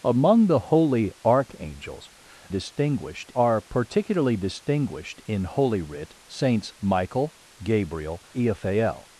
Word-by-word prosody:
Among 160 - +6
the 165 - +5
holy 135 - +3
archangels, 70 -2 -1 0.4
distinguished 130 - -4
are 120 -3 +4
particularly 135 - 0
distinguished 130 +9 -4
in 100 -3 -3
Holy 115 -2 0
Writ 75 -3 -12
Saints 120 -6 -1
Michael, 100 - -1 0.3
Gabriel, 85 -6 -3
Eaphael. 110 -3 -1
115 Hz, 100 wpm, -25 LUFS, 95-140 Hz, 0.4 s, Among